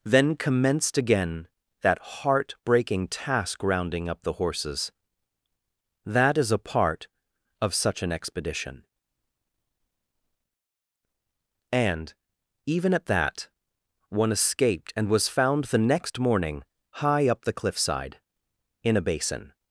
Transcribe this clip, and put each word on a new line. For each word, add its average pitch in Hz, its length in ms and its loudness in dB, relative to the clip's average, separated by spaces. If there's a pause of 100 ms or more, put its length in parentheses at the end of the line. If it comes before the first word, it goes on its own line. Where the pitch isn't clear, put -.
Then 135 320 4
commenced 135 600 0
again 92 500 0 (340)
that 92 180 2
heart - 560 -2 (100)
breaking 117 420 2
task - 560 -4
rounding 87 460 0
up 85 140 -6
the 82 100 -2
horses. 80 580 -4 (1120)
That 127 320 2
is 123 140 0
a 110 60 4
part 90 500 0 (540)
of 104 140 -2
such - 260 -2
an 90 100 -2
expedition. 76 720 -8 (3000)
And, 92 420 -2 (520)
even 175 280 0
at 175 120 -2
that, 85 440 -2 (600)
one 110 220 2
escaped 107 640 0
and 107 140 0
was 107 180 2
found 139 380 2
the 127 120 0
next 117 420 0
morning 90 440 0 (320)
high 147 340 2
up - 160 -2
the 113 80 0
cliffside, 67 680 -4 (640)
in 113 140 4
a 98 40 4
basin. 73 520 -4 (160)